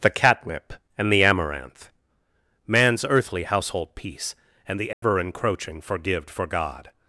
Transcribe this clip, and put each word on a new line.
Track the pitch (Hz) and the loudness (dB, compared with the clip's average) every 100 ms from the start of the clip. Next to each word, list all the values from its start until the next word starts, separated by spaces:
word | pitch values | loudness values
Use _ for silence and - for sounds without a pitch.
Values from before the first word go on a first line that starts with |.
The | 107 | 0
catnip | - 135 117 85 80 _ - _ - | 4 4 4 -2 -12 _ -20 _ -4
and | 104 | 2
the | 101 | 6
amaranth! | 98 92 78 71 65 - - _ _ _ _ _ _ _ | 6 4 0 -6 -12 -20 -20 _ _ _ _ _ _ _
man's | - 113 123 117 139 | -2 2 4 2 2
earthly | 135 - 90 | 2 2 -6
household | 82 101 - 92 80 | -2 -2 0 -6 -6
peace, | - 101 - - - _ _ - | -10 -14 -10 -10 -10 _ _ -10
and | 98 | -8
the | 107 | -6
ever | 107 113 95 | -4 0 0
encroaching | 90 - 117 90 - 80 | -2 -4 -4 -4 -8 -14
forgived | - 95 92 90 - | -8 -6 -2 -4 -4
for | - 87 | -8 -4
God. | 87 76 64 - _ | -4 -4 -8 -20 _